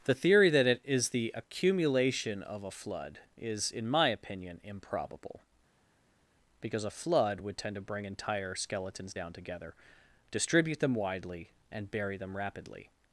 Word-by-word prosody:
The 135 - +4
theory 185 +8 +8
that 145 -5 +6
it 125 -1 +4
is 130 -4 +2
the 115 -3 -2
accumulation 130 - +1
of 105 +2 -10
a 95 - -9
flood - - -9 0.2
is, 110 -3 -2
in 115 -1 -7
my 155 +5 +5
opinion, 90 -4 -8
improbable, 100 -2 -9 1.2
because 110 -1 -4
a 105 - -4
flood 105 - +1
would 100 0 -9
tend 105 -1 -6
to - - -8
bring 105 +1 -7
entire 100 -1 -5
skeletons 95 +1 -6
down 90 -4 -8
together, 90 -2 -12 0.6
distribute 160 -2 +3
them 135 -5 +2
widely, 90 -4 -5 0.2
and 105 -2 -10
bury 100 -3 -3
them 95 0 -10
rapidly. 100 0 -9
105 Hz, 150 wpm, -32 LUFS, 95-130 Hz, 1.2 s, theory